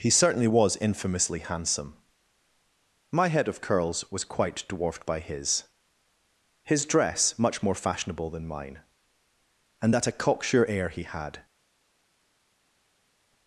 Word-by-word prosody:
He 120 - +2
certainly 120 -2 +6
was 115 0 +5
infamously 95 -5 0
handsome. 80 -4 -3 1.1
My 180 +4 +3
head 155 -10 +1
of - - -7
curls 85 -2 -1
was - - -4
quite - - -3
dwarfed 85 -3 -5
by - - -3
his. 70 0 -1 1.0
His 150 -2 +2
dress 160 +1 +3
much - - +1
more - - 0
fashionable 80 0 -4
than 80 0 -10
mine. 70 -3 -11 1.0
And 115 +1 +4
that 120 0 +3
a - - 0
cocksure 120 -3 +2
air 95 -5 -2
he 85 +2 -9
had! 75 -3 -10
90 Hz, 125 wpm, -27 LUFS, 80-115 Hz, 1.1 s, certainly